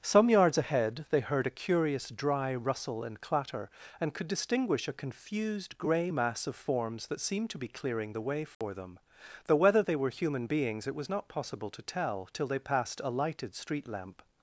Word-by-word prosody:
Some 210 +3 +8
yards 185 -7 +8
ahead 125 -1 +1
they 150 - +6
heard 135 -1 0
a 130 -1 -2
curious 155 -4 +1
dry 135 +1 0
rustle 120 -2 -2
and 115 -2 -9
clatter, - - -2 0.3
and 155 -3 -2
could - - -5
distinguish 240 +3 +1
a 150 - -3
confused 210 - -5
grey 165 +2 +2
mass 120 -9 0
of 140 - -4
forms 115 -6 -2
that - - -5
seemed 220 +2 -1
to - - -7
be 120 - -5
clearing 115 -5 -4
the 110 - -4
way 145 +6 -2
for 110 -8 -7
them, 95 -1 -12 0.5
though 155 - +7
whether 200 +5 +8
they 170 -5 +1
were 135 -2 +1
human 135 -4 -2
beings 125 -7 -1
it 135 - -3
was 145 +3 -6
not 200 +1 -3
possible 110 -7 -6
to - - -13
tell 95 -2 -3
till 145 - -2
they 135 0 -1
passed 135 -4 -1
a 135 - -1
lighted 150 +6 -3
street 145 -5 -5
lamp. 95 -3 -9
140 Hz, 200 wpm, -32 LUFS, 115-160 Hz, 0.5 s, Some